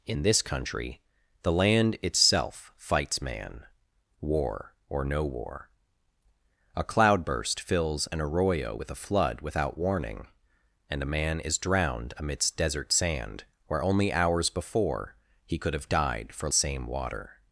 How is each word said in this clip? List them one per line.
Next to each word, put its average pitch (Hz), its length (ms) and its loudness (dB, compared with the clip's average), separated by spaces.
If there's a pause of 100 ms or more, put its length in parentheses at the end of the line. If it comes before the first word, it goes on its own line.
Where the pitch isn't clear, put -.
In 73 160 -4
this 107 180 4
country 64 580 -6 (440)
the 90 80 2
land 107 500 4
itself - 760 2
fights - 460 0
man, 58 420 -8 (560)
war 71 540 -2 (160)
or 69 160 -2
no 73 180 0
war. 62 460 -8 (1040)
A 82 80 -2
cloudburst 85 760 4
fills 80 480 0
an 80 140 -4
arroyo 76 540 0
with - 180 -8
a 67 60 -8
flood 82 440 0
without 73 380 -2
warning, 80 480 -2 (640)
and 71 120 -2
a 71 100 -2
man 78 280 0
is - 180 -4
drowned 69 580 0
amidst 73 400 -4
desert 76 360 -2
sand 57 520 -2 (220)
where 76 160 -2
only 98 300 2
hours 85 380 2
before 82 680 -4 (280)
he 82 140 -4
could 78 160 -2
have 73 140 -8
died 62 440 0
for - 200 -6
same 67 340 0
water. 57 520 -8 (140)